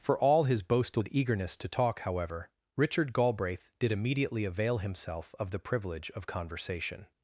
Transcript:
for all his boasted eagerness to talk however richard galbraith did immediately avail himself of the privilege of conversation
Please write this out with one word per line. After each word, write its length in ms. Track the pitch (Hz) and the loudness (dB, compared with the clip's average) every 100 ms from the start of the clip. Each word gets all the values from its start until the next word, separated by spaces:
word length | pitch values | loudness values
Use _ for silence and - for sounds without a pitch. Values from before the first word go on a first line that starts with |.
for 160 | - - | 2 4
all 280 | 135 156 | 6 6
his 180 | 139 117 | 4 2
boasted 460 | - 120 120 - 98 | 2 2 2 0 0
eagerness 440 | 139 123 107 90 - | 0 0 0 -2 -4
to 100 | 98 | -4
talk 320 | - 120 - | 0 0 0
however 500 | 101 90 85 85 - _ _ | -4 -2 -2 -6 -10 _ _
richard 380 | - 151 - 147 | 0 2 2 0
galbraith 560 | 120 123 110 92 92 - _ | 2 2 2 -2 -4 -10 _
did 140 | 120 | 0
immediately 540 | 104 113 139 139 113 | 2 0 0 0 0
avail 340 | 101 87 110 120 | -2 0 0 0
himself 560 | 98 95 - 82 - - | -2 -2 -2 -4 -10 -8
of 120 | 98 | -4
the 100 | 92 | -4
privilege 500 | - 123 98 80 - | -2 -2 -2 -6 -8
of 140 | - - | -8 -6
conversation 800 | 92 85 82 - 87 - 90 98 _ | -6 -6 -6 -4 -4 -4 -8 -16 _